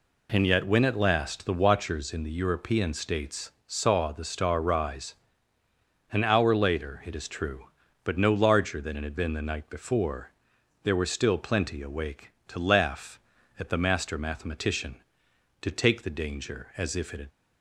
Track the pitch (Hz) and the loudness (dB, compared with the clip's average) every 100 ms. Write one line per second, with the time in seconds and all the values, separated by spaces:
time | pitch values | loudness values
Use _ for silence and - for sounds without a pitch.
0 | _ _ - 101 95 92 95 110 131 113 | _ _ 0 2 6 4 4 4 4 4
1 | 101 82 73 - - 87 101 101 - 80 | 4 4 0 -6 -4 2 4 4 2 -6
2 | 71 82 78 85 92 85 - 113 87 73 | -4 -6 -6 -2 -2 -2 0 0 0 -4
3 | - 80 73 - - _ _ - 117 95 | -4 -4 -4 -12 -14 _ _ 0 2 2
4 | 76 76 - - 90 85 82 82 76 71 | 0 -6 -10 -2 0 0 2 0 -2 -6
5 | - - _ _ _ _ _ _ _ _ | -14 -18 _ _ _ _ _ _ _ _
6 | _ 107 110 110 117 107 101 82 69 69 | _ -2 4 4 6 4 4 2 -4 -12
7 | 85 78 - - 76 65 - _ _ _ | -10 -10 -10 -6 -6 -6 -16 _ _ _
8 | - 85 104 104 110 107 87 78 76 73 | -4 2 2 4 6 4 2 -6 -6 -6
9 | 73 73 85 78 76 78 - - - 123 | -6 -4 -2 -2 -4 -6 -8 -14 -2 0
10 | 82 67 - _ _ _ _ _ 107 92 | 0 -4 -12 _ _ _ _ _ 0 2
11 | 90 - 117 90 - 110 85 73 69 73 | 0 2 2 2 0 0 0 -6 -8 -6
12 | 76 73 - _ - 90 87 101 76 71 | -6 -10 -20 _ -12 -4 4 4 4 -6
13 | - - _ _ _ - 95 85 90 90 | -16 -20 _ _ _ -14 -6 0 2 0
14 | - 78 78 80 87 78 107 - - 67 | -2 -6 -6 -6 -8 -4 -4 -4 -8 -14
15 | _ _ _ _ _ _ 98 - 120 117 | _ _ _ _ _ _ -8 4 4 4
16 | - 76 76 71 - 71 - - 82 90 | -6 -6 -6 -6 -10 -12 -14 -8 -4 -4
17 | 80 71 71 _ _ _ | -6 -10 -14 _ _ _